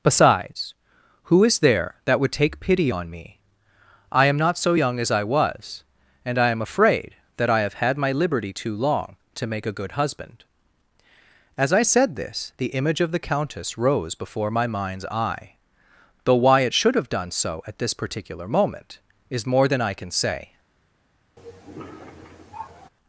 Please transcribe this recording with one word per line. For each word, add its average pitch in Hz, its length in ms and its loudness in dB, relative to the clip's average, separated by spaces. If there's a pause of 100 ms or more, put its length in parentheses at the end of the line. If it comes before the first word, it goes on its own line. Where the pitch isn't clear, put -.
"Besides, - 680 4 (520)
who 180 180 6
is 233 160 2
there 101 460 2
that 131 160 2
would 131 100 0
take - 300 0
pity 180 280 2
on 87 220 -2
me? 85 320 -16 (720)
I 135 140 6
am 143 100 2
not 165 220 0
so 175 160 2
young 131 260 0
as 117 140 -2
I 104 100 2
was, 117 640 -2 (400)
and 123 120 -4
I 120 140 4
am 113 100 -4
afraid 160 540 0 (220)
that 120 120 0
I 113 120 4
have 101 140 -2
had 127 220 0
my 139 140 -2
liberty 135 420 -2
too 110 220 -6
long 110 420 -2 (200)
to 127 100 -6
make 107 200 -6
a 104 120 -6
good 95 140 -8
husband." - 500 -6 (1120)
As 139 160 0
I 208 100 4
said 233 340 2
this - 400 -10
the 127 180 -4
image 147 260 -2
of 165 120 0
the 170 100 -4
Countess - 560 -6
rose 113 380 0
before 104 340 -4
my 117 160 0
mind's 98 400 -6
eye, - 480 -4 (680)
though 127 100 6
why 131 280 6
it 120 120 -2
should 254 220 2
have 170 120 0
done 90 220 -4
so 82 340 -4
at - 140 -14
this 120 160 -4
particular 87 540 -10
moment 151 500 -2 (320)
is 117 160 -6
more 131 220 4
than 131 120 0
I 104 140 -2
can 90 160 -12
say. - 440 -4 (2500)